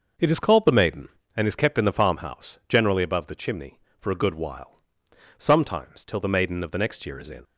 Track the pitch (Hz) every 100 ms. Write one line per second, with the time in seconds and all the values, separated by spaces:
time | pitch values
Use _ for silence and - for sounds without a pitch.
0 | _ _ 160 165 - 220 185 120 85 71
1 | - _ _ - 107 - 147 123 104 -
2 | 101 78 78 - - - _ 120 110 95
3 | 87 87 82 - - 95 69 _ _ _
4 | 104 90 98 80 78 65 - _ _ _
5 | _ _ - _ - 156 151 80 64 -
6 | - 104 98 95 92 90 85 92 110 -
7 | 82 69 73 62 62